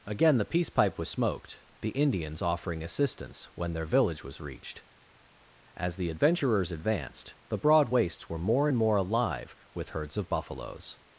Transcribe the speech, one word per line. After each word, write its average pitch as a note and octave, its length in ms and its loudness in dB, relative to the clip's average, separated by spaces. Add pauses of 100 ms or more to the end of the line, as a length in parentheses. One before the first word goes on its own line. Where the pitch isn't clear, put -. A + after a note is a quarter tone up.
Again B2 340 4
the G#2 60 2
peace - 260 0
pipe G#2 260 2
was E2 140 -4
smoked, - 560 -4 (160)
the A2+ 80 -2
Indians F#2 520 0
offering E2+ 440 -2
assistance - 720 -4
when E2+ 160 -2
their D#2+ 120 -2
village E2+ 380 2
was - 180 -10
reached. - 440 -10 (920)
As F2 200 -2
the F2 120 -2
adventurers G#2+ 640 2
advanced, E2+ 640 -4 (140)
the G2 100 -2
broad D3+ 300 4
wastes A#2 420 0
were E2 100 -4
more A#2+ 300 2
and C#3 100 2
more A2 200 4
alive F#2+ 580 0 (180)
with E2 180 -6
herds D#2 260 -4
of G2+ 120 -2
buffaloes. C2 680 -6 (220)